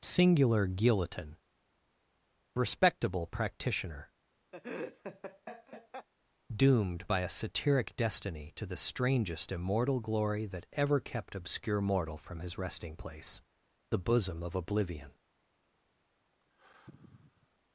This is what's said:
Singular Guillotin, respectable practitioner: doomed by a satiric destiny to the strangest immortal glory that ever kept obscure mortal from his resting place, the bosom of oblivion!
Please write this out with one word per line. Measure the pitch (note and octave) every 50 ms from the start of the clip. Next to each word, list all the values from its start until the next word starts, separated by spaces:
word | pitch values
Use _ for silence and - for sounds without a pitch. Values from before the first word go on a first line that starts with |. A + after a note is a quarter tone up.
| -
Singular | - - - F3+ F3+ F3 D3 C3+ A#2+ A2+ G#2+ G2+
Guillotin, | F#2 F#2 F#2 G#2+ B2 A2+ G2 F2 - - - E2+ D#2 D#2+ - _ _ _ _ _ _ _ _ _ _ _ _ _ _ _ _ _ _ _ _ _ _ _
respectable | B2 B2 - - _ - F3+ - _ - G2+ F2+ F2+ E2+
practitioner: | - - - A#2 G2+ _ _ - B2+ - - - F2 D2+ D2 D2 _ _ _ _ _ _ _ _ _ - - _ A#3+ A3+ - D#3+ - - _ _ G3 - - - F#3+ - _ _ - A#3 A#3 _ _ A#3 A3 - _ - C4+ - _ _ _ _ _ _ _ _ _ G#2+
doomed | G#2 C3+ C#3 C3 A#2 G2+ F2+ F2 E2 -
by | - G2+ F#2
a | F2+ F2
satiric | - - - G#2+ _ - - D3 C#3+ C3+ A#2+ - -
destiny | - A#2 A2+ - - - G2 E2 D2+ D2 - _
to | - G2+
the | F#2 F2+
strangest | - - - - - B2+ B2+ C3+ B2+ A2 F#2 E2 - - -
immortal | - E2+ F2 F#2+ G2+ A2+ B2 C3+ C3+ B2
glory | G#2 G#2+ A2 G#2+ G#2+ G#2 G#2 G#2+ A2
that | G2+ F#2 F2 - _
ever | - - C#3+ C#3+ D3 C3+
kept | - - - A2+ - - -
obscure | F#2+ E2+ - - - - A2 G#2 G#2
mortal | G2 G2 G2 F#2 E2+ D#2 D2+ D2+
from | - - F2+ E2
his | F2 F2 - -
resting | F#2 F2+ - - - D#2+ D#2+
place, | - - E2 D#2 D2+ - - - - _ _ _ _ _ _ _ _ _ _
the | A#2
bosom | G2 F2 - A#2+ A#2+ G2 F#2+ E2+ E2
of | E2 F2 E2+
oblivion! | F#2 E2 - G2+ G#2+ G2+ F2 E2 D2 C2+ C#2 - _ _ _ _ _ _ _ _ _ _ _ _ _ _ _ _ _ _ _ _ _ _ _ _ _ _ _ _ _ _ - - - - - - - - - - - - - _ _ _ _ _ _ _ _